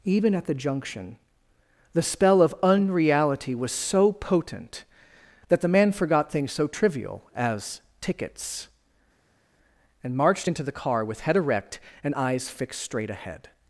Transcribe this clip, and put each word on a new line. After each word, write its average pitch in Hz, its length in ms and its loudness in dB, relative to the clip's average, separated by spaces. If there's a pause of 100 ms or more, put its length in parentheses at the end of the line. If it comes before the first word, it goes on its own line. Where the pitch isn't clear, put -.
Even 202 280 2
at 170 120 -2
the 156 100 -2
Junction 131 600 -6 (760)
the 170 80 2
spell 190 400 4
of 160 220 4
unreality 156 880 2
was 123 180 -4
so 202 420 2
potent - 720 -4 (640)
that 170 120 2
the 175 60 0
man 196 240 4
forgot 156 400 0
things 139 200 -2
so 151 160 0
trivial 117 560 -2 (120)
as 117 460 -4 (180)
tickets, - 680 -8 (1300)
and 127 140 -6
marched 165 320 2
into 160 160 -2
the 135 100 -6
car 117 320 -2
with 110 180 -6
head 165 140 0
erect 135 440 0 (240)
and 147 100 -2
eyes 131 360 -2
fixed - 320 -10
straight 110 280 -6
ahead. - 380 -12 (220)